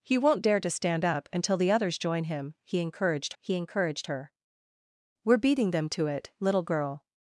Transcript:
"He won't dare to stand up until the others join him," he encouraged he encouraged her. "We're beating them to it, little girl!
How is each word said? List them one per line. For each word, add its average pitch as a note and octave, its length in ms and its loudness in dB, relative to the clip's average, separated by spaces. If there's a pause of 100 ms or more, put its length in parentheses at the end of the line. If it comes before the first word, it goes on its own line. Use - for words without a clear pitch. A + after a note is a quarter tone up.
"He B3+ 140 0
won't C4 240 4
dare G#3 180 2
to F#3+ 100 -4
stand E3+ 360 -2
up D#3+ 260 0
until F3+ 260 0
the F3+ 140 2
others G#3 280 0
join E3 280 -2
him," D3+ 280 -6 (100)
he F3+ 160 -2
encouraged E3 600 -2
he F#3+ 160 -4
encouraged F3 520 -4
her. C#3 260 -6 (920)
"We're A#3 140 6
beating B3+ 320 2
them D#3 200 0
to D#3 180 -2
it, C#3+ 320 -6
little G3 240 2
girl! D3 400 -4 (160)